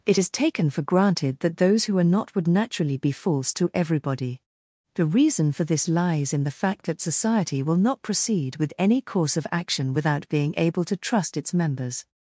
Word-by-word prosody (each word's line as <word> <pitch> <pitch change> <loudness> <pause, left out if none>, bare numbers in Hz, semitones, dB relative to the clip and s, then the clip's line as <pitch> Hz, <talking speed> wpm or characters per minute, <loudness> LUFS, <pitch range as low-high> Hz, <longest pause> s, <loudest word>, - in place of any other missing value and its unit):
It 200 -1 +3
is 185 -2 +2
taken 260 - +1
for 165 - -3
granted 165 -5 +1
that 170 -1 -1
those 205 +5 +4
who 200 -3 0
are 175 0 +4
not 215 +3 -1
would 190 -4 -2
naturally 170 -6 +1
be 145 +2 -1
false 135 -3 -1
to 175 -1 +1
everybody. 135 -7 -2 0.5
The 175 - +1
reason 175 - +3
for 170 +5 -2
this 160 +1 0
lies 165 -4 0
in 145 -2 0
the 145 -1 -4
fact 195 0 -3
that 165 -2 -4
society 170 -4 0
will 160 +4 +1
not 240 +9 +1
proceed 180 - -1
with 155 0 -2
any 220 +8 +4
course 165 - -1
of 165 - -3
action 160 -6 -1
without 150 0 -1
being 150 +1 -1
able 170 +2 +1
to 200 +4 -3
trust 180 -5 -2
its 150 - -5
members. 135 -8 -2
170 Hz, 200 wpm, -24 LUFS, 145-190 Hz, 0.5 s, those